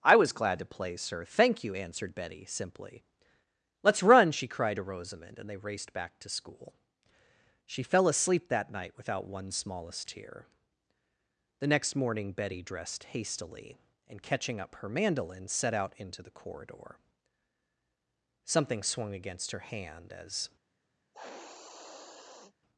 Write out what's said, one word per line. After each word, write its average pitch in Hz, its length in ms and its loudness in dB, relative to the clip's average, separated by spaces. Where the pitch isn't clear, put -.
"I 170 120 12
was 185 160 8
glad 95 280 0
to 87 60 -6
play, 90 320 -6
sir. 85 280 -6
Thank 233 380 4
you!" 101 120 -4
answered 92 400 -8
Betty, 90 300 -10
simply. - 580 -10
"Let's 202 200 6
run!" 208 280 12
she 135 160 -2
cried 107 300 0
to 101 60 -2
Rosamond, 90 560 -8
and 104 120 -10
they 101 80 -8
raced 101 360 -8
back 87 260 -8
to - 100 -14
school. - 460 -10
She - 180 -6
fell 185 240 6
asleep 170 400 4
that 107 240 0
night 92 260 -8
without 101 280 -4
one 95 260 -8
smallest 90 580 -8
tear. - 380 -14
The 143 80 0
next 147 280 2
morning 110 360 0
Betty 95 300 -4
dressed 90 440 -10
hastily, - 720 -8
and 104 160 -16
catching 123 360 -2
up - 160 -10
her 104 140 -10
mandolin, 110 580 0
set 117 260 0
out 98 240 -2
into 92 240 -12
the - 80 -16
corridor. - 680 -14
Something 127 380 2
swung 107 320 -4
against 90 380 -8
her - 80 -6
hand 85 540 -12
as 90 380 -8